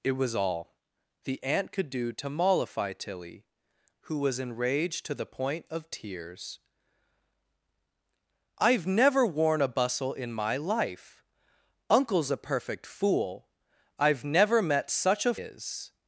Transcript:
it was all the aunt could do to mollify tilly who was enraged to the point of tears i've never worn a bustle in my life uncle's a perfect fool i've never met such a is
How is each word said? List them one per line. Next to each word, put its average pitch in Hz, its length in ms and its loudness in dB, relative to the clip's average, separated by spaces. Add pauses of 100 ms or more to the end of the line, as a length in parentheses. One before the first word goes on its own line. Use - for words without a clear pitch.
it 135 100 0
was 131 220 -2
all 92 400 -2 (500)
the 131 180 -6
aunt 170 280 -2
could 160 200 -4
do 120 200 -4
to 139 200 -8
mollify 147 640 0
tilly 92 520 -10 (560)
who 156 160 -6
was 139 220 0
enraged 131 680 -2
to 156 80 -6
the 120 140 -4
point 139 420 -6
of 160 220 -8
tears 90 680 -10 (2000)
i've 208 300 4
never 254 400 4
worn 156 340 2
a 139 60 4
bustle 127 480 -2
in 120 180 -6
my 110 240 0
life 156 680 -4 (680)
uncle's 190 400 4
a 135 60 0
perfect - 500 -4
fool 113 600 0 (520)
i've 143 240 4
never 196 400 4
met 147 260 0
such - 380 0
a 240 80 0
is - 560 -10 (180)